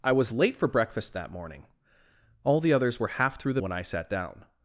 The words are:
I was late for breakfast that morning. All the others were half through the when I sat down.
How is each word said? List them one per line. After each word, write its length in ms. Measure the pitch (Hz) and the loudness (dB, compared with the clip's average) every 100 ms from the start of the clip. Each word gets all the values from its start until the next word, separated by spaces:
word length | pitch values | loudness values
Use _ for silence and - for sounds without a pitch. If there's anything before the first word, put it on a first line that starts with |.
I 80 | 131 | 4
was 200 | 131 113 | 4 2
late 260 | 113 208 - | 2 0 2
for 100 | 139 | 0
breakfast 460 | 120 110 - - | 2 0 -4 -6
that 180 | 92 85 | -8 -10
morning. 360 | 90 85 69 73 _ _ _ _ _ _ _ | -12 -14 -16 -20 _ _ _ _ _ _ _
All 160 | - 151 | 2 2
the 140 | 160 | 4
others 260 | 139 123 - | 4 2 0
were 100 | 107 | -4
half 320 | - 131 - | 0 -2 0
through 140 | 139 | -2
the 80 | 131 | -2
when 120 | 95 | -2
I 120 | 90 | -4
sat 260 | 90 85 82 | -4 -6 -4
down. 360 | 95 82 - - _ | -6 -6 -12 -20 _